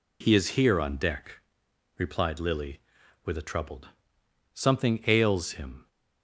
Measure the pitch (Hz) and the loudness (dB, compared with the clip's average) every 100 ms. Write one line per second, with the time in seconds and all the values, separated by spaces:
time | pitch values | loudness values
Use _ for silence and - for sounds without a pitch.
0 | _ _ - 104 92 - 131 90 73 69 | _ _ 4 4 4 2 4 2 0 -2
1 | 87 73 - - _ _ _ _ _ - | -4 -4 -12 -20 _ _ _ _ _ -8
2 | 87 - 85 78 85 78 71 71 _ _ | -6 -2 -2 -2 -4 -4 -6 -12 _ _
3 | _ _ - 80 - 85 73 65 - _ | _ _ -8 -6 -6 -6 -6 -12 -18 _
4 | _ _ _ _ _ - 135 135 123 113 | _ _ _ _ _ -2 0 2 0 0
5 | - 110 110 95 82 - 67 - _ _ | 2 4 4 2 -4 -10 -12 -14 _ _
6 | _ _ | _ _